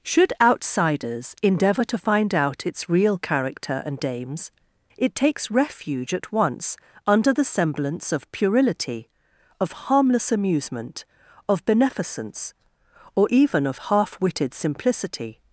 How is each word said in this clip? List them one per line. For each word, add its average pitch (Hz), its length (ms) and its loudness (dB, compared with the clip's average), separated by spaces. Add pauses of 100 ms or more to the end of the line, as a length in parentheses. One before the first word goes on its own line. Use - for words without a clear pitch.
Should - 380 2
outsiders 156 1000 0
endeavour 196 420 2
to - 120 -4
find 208 380 0
out 143 320 0
its - 240 -8
real 185 300 2
character 135 640 -4
and 143 200 -6
aims, 127 480 -8 (440)
it - 180 -2
takes - 360 -2
refuge 180 640 -2
at - 160 -8
once - 460 -2 (280)
under 214 280 4
the 285 100 2
semblance 156 720 -2
of - 180 -4
puerility, 202 760 0 (500)
of - 300 -4
harmless 262 420 4
amusement, 156 760 -2 (440)
of 196 160 0
beneficence, 214 920 0 (600)
or 196 120 4
even 240 380 4
of - 220 -6
half 208 320 0
witted 165 340 -2
simplicity. - 840 -4 (120)